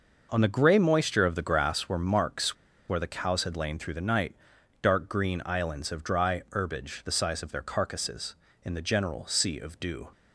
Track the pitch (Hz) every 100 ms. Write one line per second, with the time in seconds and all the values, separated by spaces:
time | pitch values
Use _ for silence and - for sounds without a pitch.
0 | _ _ _ 113 107 123 151 208 165 160
1 | - 110 90 85 80 78 73 - - 87
2 | 90 104 80 - - - _ _ - 87
3 | 82 - 92 92 92 85 78 78 - 80
4 | 98 113 90 - - _ _ _ 104 95
5 | 95 104 98 90 - 90 85 73 - 82
6 | 78 90 90 90 - 104 90 76 67 -
7 | - - 87 78 73 71 - - 95 -
8 | - - - - _ _ - 85 90 107
9 | 92 65 - - 101 71 78 - 90 67
10 | - _ _